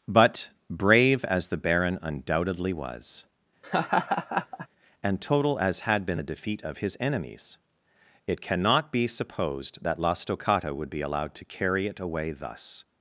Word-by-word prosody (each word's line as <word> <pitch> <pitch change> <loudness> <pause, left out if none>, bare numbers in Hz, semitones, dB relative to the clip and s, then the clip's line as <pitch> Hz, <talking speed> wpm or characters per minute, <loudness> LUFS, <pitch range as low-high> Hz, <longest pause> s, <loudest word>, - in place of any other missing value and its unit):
But, - - +6 0.2
brave 115 +9 +7
as 90 -2 0
the 90 - -3
Baron 90 +3 +2
undoubtedly 85 +5 -2
was, 65 -7 -7 1.8
and 100 -2 0
total 145 -1 +2
as 95 -2 +2
had 105 -4 +2
been 85 -4 -2
the 80 - -4
defeat 105 +8 -6
of - - -8
his - - -1
enemies, - - -3 0.7
it - - -2
cannot 115 - +3
be 120 -1 +2
supposed 70 - -3
that - - -1
La - - +2
Stoccata 75 -2 0
would 75 0 -7
be 75 - -5
allowed 75 0 -3
to - - -12
carry 95 +1 0
it 100 - -8
away 80 -3 -4
thus. 70 - -5
90 Hz, 150 wpm, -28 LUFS, 80-105 Hz, 1.8 s, brave